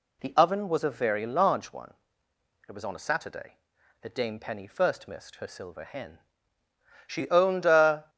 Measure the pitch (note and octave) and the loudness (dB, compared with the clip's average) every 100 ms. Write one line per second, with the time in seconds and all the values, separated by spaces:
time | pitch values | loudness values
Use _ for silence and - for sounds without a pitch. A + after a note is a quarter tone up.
0 | _ _ C#3 D3+ E3+ G3 G3+ D#3+ D3+ A#2+ | _ _ 0 4 4 2 -2 -2 -2 -2
1 | A#2 G#2 A2 C#3+ F#3+ B2 - B1+ A#1+ _ | -2 0 -2 2 2 2 -6 -16 -16 _
2 | _ _ _ _ _ _ - G#2 G2+ F2 | _ _ _ _ _ _ -18 -10 -10 -8
3 | - D#3+ - - - _ _ _ _ _ | -4 -4 -4 -12 -14 _ _ _ _ _
4 | G#2+ - A#2 G#2+ - G#2+ G2 - F3+ - | -10 -4 -4 -6 -10 -10 -12 0 0 0
5 | - D#2+ - - G2+ - F#2 D#2 D#2+ C#3 | -12 -14 -16 -14 -14 -12 -14 -12 -12 -12
6 | F#2+ E2 _ _ _ _ _ _ _ - | -14 -16 _ _ _ _ _ _ _ -20
7 | - - E3+ F3 F#3+ F#3 E3+ D#3+ D#3 D3+ | -12 -8 2 4 4 2 4 6 6 2
8 | - | -8